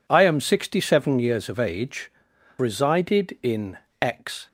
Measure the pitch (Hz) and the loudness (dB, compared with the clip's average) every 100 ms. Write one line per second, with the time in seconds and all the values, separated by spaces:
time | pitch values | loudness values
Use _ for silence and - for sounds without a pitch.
0 | _ 151 190 151 - 196 - 196 - 151 | _ 6 6 4 0 -2 0 -4 2 2
1 | 143 131 120 117 - 104 110 87 131 - | 2 0 0 -2 -4 -4 -4 -2 -6 -8
2 | - _ _ _ _ - 123 101 143 170 | -16 _ _ _ _ -4 -4 0 2 2
3 | 175 202 185 - 127 110 101 87 _ _ | 2 0 0 -4 -4 -2 -6 -12 _ _
4 | 127 - - - - | -4 -4 -12 -14 -14